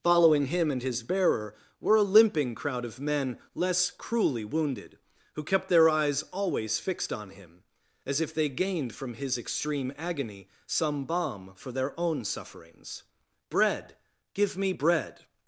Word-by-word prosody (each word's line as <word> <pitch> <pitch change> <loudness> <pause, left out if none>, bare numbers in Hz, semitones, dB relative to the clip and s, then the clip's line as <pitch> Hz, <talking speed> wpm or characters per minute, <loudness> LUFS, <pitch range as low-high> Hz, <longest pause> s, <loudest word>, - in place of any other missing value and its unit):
Following 165 -5 +6
him 165 +1 +1
and 130 -2 -2
his 125 -2 -2
bearer 115 - +1 0.2
were 215 - +4
a 215 - +6
limping 195 - +5
crowd 125 -3 -3
of 120 +2 -9
men 140 -3 -1 0.2
less 180 0 +2
cruelly 140 - -1
wounded, 150 +2 -3 0.4
who 150 - -5
kept 190 +5 0
their 165 -2 +7
eyes 150 -2 +1
always 180 - -1
fixed 185 -2 -3
on 105 -3 -7
him, 90 -3 -19 0.4
as 140 +1 0
if 160 - -2
they 155 -1 +1
gained 155 - -2
from 130 -3 -6
his 135 +1 -2
extreme 135 +2 -3
agony 140 - -5 0.2
some 145 -3 0
balm 135 - -3
for 125 +7 -9
their 130 +5 -3
own 165 -8 -1
sufferings. 85 -4 -8 0.5
"Bread! - - +1 0.4
Give 200 -2 0
me 195 -1 +1
bread!" 170 -2 0
145 Hz, 155 wpm, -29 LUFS, 125-175 Hz, 0.5 s, their